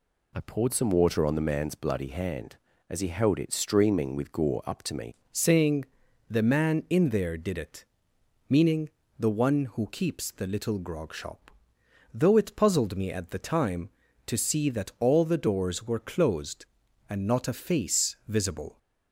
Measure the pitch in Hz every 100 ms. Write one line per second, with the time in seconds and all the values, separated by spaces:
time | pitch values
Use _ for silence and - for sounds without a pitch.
0 | _ _ _ 92 - - 123 - 117 87
1 | 87 87 76 78 78 73 76 - 78 65
2 | 67 76 90 69 55 - _ _ _ 87
3 | 95 85 113 85 - - - 104 107 92
4 | 69 69 71 - 76 60 - 101 - 69
5 | 58 - _ - - 165 151 147 135 _
6 | _ _ _ 113 110 143 160 160 - 180
7 | 165 110 87 82 87 90 78 - _ _
8 | _ _ _ _ _ 135 165 160 156 _
9 | _ - 113 104 127 147 131 - 104 -
10 | 175 - - - 95 104 - 104 87 80
11 | 80 - 80 - - _ _ _ _ _
12 | _ 110 165 220 208 - 214 170 107 95
13 | 95 90 87 - - 165 120 87 90 _
14 | _ _ - 120 - 151 147 117 92 _
15 | 120 156 165 165 117 95 90 90 113 117
16 | - - 156 82 71 - - _ _ _
17 | _ 101 98 127 - 120 - 170 92 -
18 | - - - 107 101 78 73 - _ _
19 | _